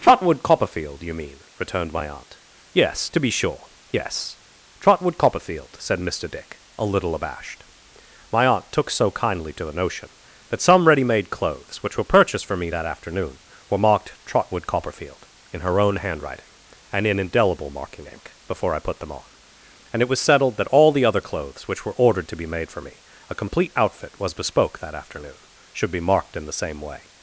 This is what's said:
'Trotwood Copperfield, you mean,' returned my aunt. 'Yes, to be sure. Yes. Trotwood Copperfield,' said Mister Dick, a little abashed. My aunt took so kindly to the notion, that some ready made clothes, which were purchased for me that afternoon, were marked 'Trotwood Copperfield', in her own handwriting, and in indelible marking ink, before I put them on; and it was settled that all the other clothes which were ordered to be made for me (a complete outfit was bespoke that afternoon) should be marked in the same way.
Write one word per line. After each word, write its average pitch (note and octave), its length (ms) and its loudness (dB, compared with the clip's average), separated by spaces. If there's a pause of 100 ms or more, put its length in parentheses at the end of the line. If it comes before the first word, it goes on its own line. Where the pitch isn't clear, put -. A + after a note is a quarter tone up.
'Trotwood F#3 400 6
Copperfield, D#2 640 0
you E2+ 100 -6
mean,' C#2+ 300 -10 (160)
returned F2 320 -4
my D2+ 180 -6
aunt. C#2+ 300 -16 (340)
'Yes, A2+ 340 0
to - 120 -2
be C3+ 100 0
sure. - 380 -4 (240)
Yes. - 480 -6 (400)
Trotwood F#3 400 2
Copperfield,' E2+ 600 -2
said F#2+ 200 -2
Mister F2 280 -6
Dick, - 320 -14 (160)
a A2 100 -4
little F#2 280 0
abashed. D2+ 520 -10 (680)
My A#2 160 4
aunt G#2+ 240 2
took - 180 0
so G#2 220 2
kindly F2 420 -2
to F2 120 -8
the D2+ 80 -8
notion, F2 360 -4 (400)
that A2 100 -4
some F3+ 280 6
ready D3 160 6
made A2+ 260 2
clothes, - 540 -6
which - 160 -4
were - 180 2
purchased - 300 2
for G2 100 -2
me E2+ 140 -4
that E2 160 -4
afternoon, E2 540 -6 (300)
were G2+ 160 2
marked G#2+ 280 4 (120)
'Trotwood - 420 -2
Copperfield', - 600 -8 (240)
in F2 100 -10
her F2+ 200 2
own G2+ 160 4
handwriting, D#2 560 -8 (400)
and G#2 120 0
in G2+ 140 2
indelible F#2 500 2
marking C#2 380 -12
ink, - 300 -20 (100)
before F#2 260 -2
I D2+ 120 -4
put - 160 -6
them D2+ 100 -10
on; C#2 160 -12 (680)
and A#2 80 0
it B2 60 2
was B2 140 0
settled C3+ 380 4
that G2+ 100 -2
all D3+ 240 8
the C#3 100 4
other G2+ 180 4
clothes - 460 -8
which - 180 -6
were G#2 120 -6
ordered F#2+ 320 4
to E2 80 -8
be E2 100 -8
made E2 240 -6
for - 100 -12
me C#2+ 220 -18 (260)
(a - 60 -6
complete E3 400 -2
outfit - 420 -2
was F#2+ 160 -4
bespoke - 460 -2
that D#2 160 -10
afternoon) D2 440 -14 (340)
should F#2+ 180 -2
be F2 80 -2
marked F2 380 0
in D#2 80 -8
the D2+ 180 -6
same D#2 160 -8
way. D2 300 -12 (140)